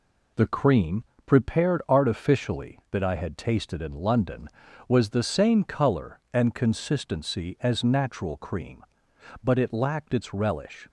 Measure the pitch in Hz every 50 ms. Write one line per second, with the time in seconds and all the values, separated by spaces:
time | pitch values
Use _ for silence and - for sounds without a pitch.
0 | _ _ _ _ _ _ _ - 110 - - - - 139 135 117 87 78 87 113
1 | - _ _ - _ - 143 135 - - - 165 170 180 180 165 - - 131 139
2 | 139 120 107 - - - 143 120 - - 95 71 - - - - _ _ - 101
3 | 95 92 92 76 90 82 73 - - 117 113 107 - _ - 78 80 78 69 71
4 | 90 104 123 120 92 - - 57 64 - _ - - - - - - - 123 127
5 | 117 107 - 120 113 - - - 202 226 233 214 180 - - - 151 131 95 76
6 | 65 - - _ _ _ - 123 120 120 - - 127 113 107 - - - 120 110
7 | - - 104 80 - - - 95 85 87 - _ - 123 120 95 - 120 127 139
8 | 135 127 - - 196 170 143 - - - - 90 69 - 64 - - _ _ _
9 | _ _ _ _ - - - - - 131 127 127 123 - - 113 127 139 156 151
10 | _ _ 127 117 - - - 98 107 107 85 73 65 - - - - _